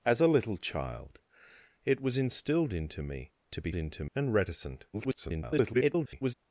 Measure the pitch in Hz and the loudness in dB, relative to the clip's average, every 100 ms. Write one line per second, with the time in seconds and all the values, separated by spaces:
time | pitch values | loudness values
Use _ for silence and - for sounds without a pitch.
0 | 120 120 165 147 110 92 - 76 65 57 | 2 6 6 6 2 -4 -2 -4 -4 -8
1 | 64 - _ _ - - - _ - 135 | -12 -20 _ _ -20 -20 -20 _ -2 0
2 | 135 127 127 - - 160 151 87 78 - | 0 0 0 -2 0 2 2 -2 -4 -6
3 | 73 69 64 _ _ - 82 87 78 - | -6 -6 -10 _ _ -6 -4 -2 -4 -6
4 | 73 135 139 107 92 78 71 65 - 107 | -6 -2 2 2 2 -4 -8 -10 -8 -6
5 | 131 - - 82 113 143 110 120 143 170 | -4 -4 -4 -4 0 2 2 4 2 0
6 | 143 - 131 120 _ | -4 -4 -4 -4 _